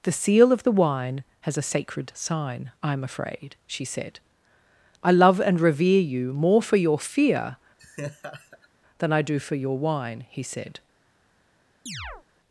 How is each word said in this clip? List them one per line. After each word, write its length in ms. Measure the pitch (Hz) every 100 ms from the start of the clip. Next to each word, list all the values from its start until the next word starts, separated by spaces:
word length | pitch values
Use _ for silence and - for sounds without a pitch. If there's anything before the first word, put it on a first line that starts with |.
"The 80 | -
seal 400 | - - 214 247
of 120 | 247
the 80 | 254
wine 520 | 202 160 135 127 135 - _
Has 180 | - 147
a 80 | -
sacred 440 | 151 - - 131
sign; 580 | - - 160 143 120 127 _
I 120 | 151
am 100 | 139
afraid," 520 | 131 - - - 139 - _
she 180 | -
said. 360 | 131 - - - _ _ _ _ _ _ _ _
"I 80 | 175
love 300 | 180 185 190
and 180 | 202 175
revere 400 | 165 143 180 196
You 320 | 165 127 123
more 300 | 139 165 214
for 160 | - 208
your 200 | 165 151
fear, 600 | - - 285 139 117 131 _ _ - - 147 - 143 - _ - _ _ _ _
Than 120 | 165
I 120 | 156
do 160 | 147 143
for 160 | - 147
your 240 | 131 131
wine," 480 | 156 151 117 113 120
he 140 | -
said. 380 | 127 - - - _ _ _ _ _ _ _ _ _ _ - - - 381 _ _ _